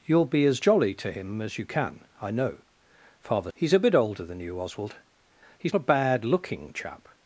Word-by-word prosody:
"You'll 165 +1 +5
be 145 -3 +3
as 135 -3 +4
jolly 165 - +4
to - - -6
him 100 +3 -8
as 110 - -7
you - - -5
can, - - -4
I 100 -1 -6
know," 125 +2 -2 0.6
Father; - - -2
"he's 165 +2 -1
a 195 - +9
bit 245 +4 +4
older 105 -5 +2
than 90 +1 -12
you, 90 +1 -8
Oswald. 90 +3 -8 0.6
He's 170 - -2
a 200 - +4
bad 135 -6 +3
looking 180 +10 -2
chap." - - -10
125 Hz, 200 wpm, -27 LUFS, 100-160 Hz, 0.6 s, a